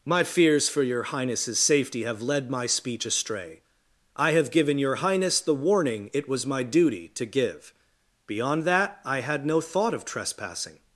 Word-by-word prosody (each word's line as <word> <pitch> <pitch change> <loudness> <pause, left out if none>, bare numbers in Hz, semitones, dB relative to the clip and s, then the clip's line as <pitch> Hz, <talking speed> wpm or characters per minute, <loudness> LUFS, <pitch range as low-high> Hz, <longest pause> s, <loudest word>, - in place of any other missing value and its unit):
"My 175 +3 +3
fears 155 -5 +4
for 145 - 0
your 125 -3 -1
Highness's 125 -5 -2
safety 135 -6 +3
have 115 -1 -5
led 140 0 -2
my 125 -2 -3
speech 120 -1 -1
astray. - - -3 0.5
I - - +3
have 160 -1 +3
given 145 -3 +2
your 135 -1 +1
Highness 185 +1 +2
the 155 - 0
warning 135 - 0
it 145 +1 -3
was 130 -1 -2
my 135 -2 -2
duty 125 - +1
to - - -6
give. - - -3 0.5
Beyond 140 +9 -2
that 195 +3 +2
I 135 0 -2
had 145 +2 -3
no 160 +1 +2
thought 190 +8 -1
of - - -6
trespassing." - - -7
140 Hz, 175 wpm, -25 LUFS, 125-160 Hz, 0.5 s, fears